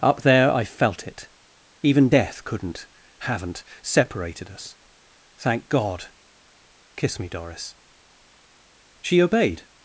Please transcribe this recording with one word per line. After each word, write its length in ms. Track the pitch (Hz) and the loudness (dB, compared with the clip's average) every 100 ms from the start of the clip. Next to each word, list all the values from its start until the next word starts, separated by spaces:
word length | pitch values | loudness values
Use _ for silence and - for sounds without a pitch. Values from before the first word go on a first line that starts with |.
Up 200 | 131 - | 2 2
there 300 | 139 131 135 | 4 6 4
I 120 | 127 | 2
felt 440 | 107 - 113 95 - | -2 0 0 0 -14
it. 220 | - - _ _ _ _ _ | -16 -20 _ _ _ _ _
Even 260 | 147 139 127 | 2 4 6
death 380 | 127 95 - | 4 2 -8
couldn't 420 | - 110 90 - - _ _ _ | -10 -8 -8 -10 -18 _ _ _
haven't 400 | - 110 87 85 - - | -6 -6 -6 -10 -16 -16
separated 680 | - - 123 101 87 82 92 | -2 0 0 -4 -8 -10 -16
us." 260 | 92 - - _ _ _ _ _ _ | -16 -18 -20 _ _ _ _ _ _
"Thank 320 | 135 117 - | -4 -4 0
God! 380 | 139 107 92 - _ _ _ _ _ _ _ _ - | 0 0 -6 -12 _ _ _ _ _ _ _ _ -6
Kiss 220 | 135 - | -6 -4
me, 100 | 92 | -8
Doris." 460 | 90 85 85 - - _ _ _ _ _ _ _ _ _ _ _ _ | -10 -12 -14 -18 -20 _ _ _ _ _ _ _ _ _ _ _ _
She 220 | - 175 | 0 2
obeyed. 440 | 175 233 131 82 - _ | 4 2 0 -2 -14 _